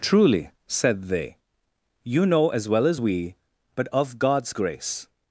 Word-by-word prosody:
"Truly," 195 Hz, -, +4 dB, 0.2 s
said 95 Hz, -, +1 dB
they, 95 Hz, -1 st, -4 dB, 0.7 s
"you 150 Hz, +10 st, +1 dB
know 165 Hz, -3 st, +4 dB
as 115 Hz, -6 st, -3 dB
well 110 Hz, +1 st, +3 dB
as 165 Hz, -5 st, +1 dB
we, 90 Hz, -6 st, -2 dB, 0.4 s
but -, -, -2 dB
of 130 Hz, -2 st, -1 dB
God's 135 Hz, -1 st, +1 dB
grace." -, -, -4 dB
120 Hz, 145 wpm, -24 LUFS, 100-155 Hz, 0.7 s, Truly